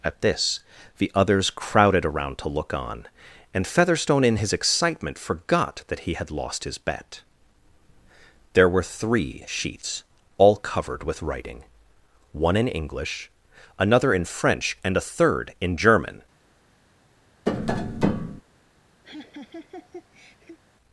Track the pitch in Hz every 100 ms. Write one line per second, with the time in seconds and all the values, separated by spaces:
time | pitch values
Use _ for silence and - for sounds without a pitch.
0 | 73 - 110 - - - _ - - -
1 | 98 98 98 98 92 - - 110 101 92
2 | 78 73 69 67 80 73 - 73 60 57
3 | - _ - - _ 92 95 - 175 160
4 | - 143 123 110 107 110 - - 170 160
5 | 73 67 - 82 - 170 127 - - -
6 | - 82 82 76 62 - 69 - - 71
7 | - - _ _ _ _ _ _ _ -
8 | _ - - _ _ 92 92 90 - -
9 | 110 117 69 - - - - 52 - -
10 | _ _ _ - 101 104 - 95 - 64
11 | 76 - 78 65 - 58 - _ _ _
12 | _ _ _ - 82 101 123 80 76 65
13 | 78 - - _ _ - - - 98 123
14 | 139 95 82 - 143 73 - - 95 90
15 | - - 165 71 58 - 90 87 104 104
16 | 65 50 _ _ _ _ _ _ _ _
17 | _ _ _ _ - - - - - -
18 | - - - - _ _ _ _ _ _
19 | - 302 - 294 240 339 - 370 _ 359
20 | _ _ - _ - 330 _ _ _